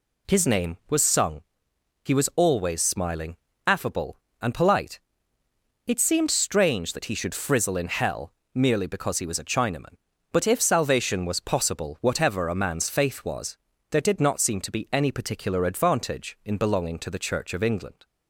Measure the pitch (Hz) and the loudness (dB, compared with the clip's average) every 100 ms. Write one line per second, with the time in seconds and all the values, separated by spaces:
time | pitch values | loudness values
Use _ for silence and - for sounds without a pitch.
0 | _ _ - 196 147 101 85 82 _ 151 | _ _ 0 2 4 2 0 -6 _ 0
1 | - - 95 76 _ _ _ _ _ _ | 2 2 0 -2 _ _ _ _ _ _
2 | - 135 139 - 175 120 90 85 - - | 0 2 2 4 4 4 0 0 -2 0
3 | 87 80 80 82 _ _ - 190 113 92 | -2 -2 -6 -10 _ _ 0 0 0 -4
4 | 73 - _ _ 117 - 175 170 - - | -6 -10 _ _ -4 2 4 4 0 -14
5 | _ _ _ _ _ _ _ _ - 240 | _ _ _ _ _ _ _ _ -4 0
6 | - 330 311 - - - 180 110 85 - | 2 2 2 0 2 2 4 2 -4 -8
7 | - 107 98 - - 135 104 92 87 - | -6 -4 -4 -6 0 0 2 -2 -4 -2
8 | 113 60 73 _ _ 127 131 110 90 98 | -2 -2 -10 _ _ 2 2 2 -2 -4
9 | 104 90 85 80 76 127 117 80 - _ | -4 -4 -4 -6 -2 0 0 -2 -12 _
10 | _ _ _ 170 220 - - 170 143 127 | _ _ _ 0 2 2 4 2 4 2
11 | - 95 87 - - 139 - 90 76 73 | 2 -2 -2 -4 -2 0 0 -2 -6 0
12 | 120 123 156 95 85 92 98 82 - - | 0 2 0 0 -2 0 0 -2 -2 0
13 | 143 - - 65 - - _ _ _ 151 | 0 -2 -8 -8 -10 -14 _ _ _ 0
14 | 175 202 147 - - 98 - - - 135 | 2 2 2 2 -2 -2 -4 -6 -2 0
15 | 143 - - 107 107 92 90 90 175 143 | 0 -2 -6 -6 -2 0 0 2 2 2
16 | - 73 - - - 101 107 101 85 82 | -2 -8 -10 -14 -6 -2 0 0 -2 -6
17 | - 90 - 85 - 90 110 104 67 _ | -8 -8 -4 -4 -4 -2 0 -2 -6 _
18 | _ _ | _ _